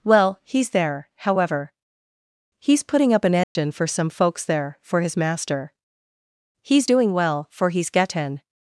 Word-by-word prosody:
"Well, 200 -3 +5
he's 260 -3 -1
there, 150 -6 -1
however; 175 -8 -1 0.8
he's 290 0 +3
putting 285 -4 +3
up 215 -2 +3
an 180 - +3
engine 170 -4 0
for 165 +3 -3
some 160 +1 -1
folks 175 +2 -1
there, 145 -3 -3
for 175 -2 -1
his 170 0 -3
master. 155 -3 -3 0.9
He's 280 -2 +3
doing 250 -6 +3
well, 155 -4 0
for 180 +4 -1
he's 175 -2 -2
getten 160 -7 -1
175 Hz, 155 wpm, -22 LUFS, 155-200 Hz, 0.9 s, Well